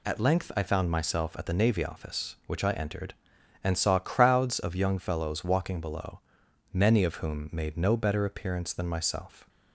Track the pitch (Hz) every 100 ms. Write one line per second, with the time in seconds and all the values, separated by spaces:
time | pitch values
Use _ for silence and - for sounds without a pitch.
0 | 104 - 117 170 - - 95 95 90 82
1 | 80 85 80 - - 87 117 95 76 80
2 | - - - - - 87 98 - 78 80
3 | 87 - _ _ _ _ 98 92 104 92
4 | - - 127 127 131 - 90 90 95 95
5 | - 82 78 78 90 92 90 90 80 78
6 | - - _ _ _ _ _ 92 101 113
7 | 87 - 80 76 76 80 78 78 90 117
8 | 107 104 101 - 95 90 87 - 87 82
9 | - - - - - _ _